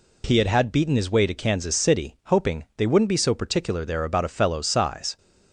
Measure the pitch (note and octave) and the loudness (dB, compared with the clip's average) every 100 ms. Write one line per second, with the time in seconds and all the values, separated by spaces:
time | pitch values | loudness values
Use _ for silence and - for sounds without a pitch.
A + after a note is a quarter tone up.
0 | _ _ - A#2+ G2+ A#2 B2 C#3+ D#3+ B2+ | _ _ 0 2 4 2 2 0 2 0
1 | F#2 A2 G2 E2+ A#2 G2 E2 - - A#2+ | 2 2 2 0 -2 -2 -2 0 2 0
2 | C#2+ _ - F#3+ G#2 D#2+ - - G#2+ E3+ | -2 _ 0 0 0 -6 -10 -2 2 2
3 | G#3+ F#3 - A2+ - F3+ - F2 D#2+ D#2+ | 2 0 0 -2 -2 -4 -2 -4 -4 -4
4 | D#2+ F2 F2 - G2 D#2+ D2 B2 E2+ - | -2 -2 -2 0 0 0 -2 0 -2 -4
5 | - - _ _ _ | -12 -12 _ _ _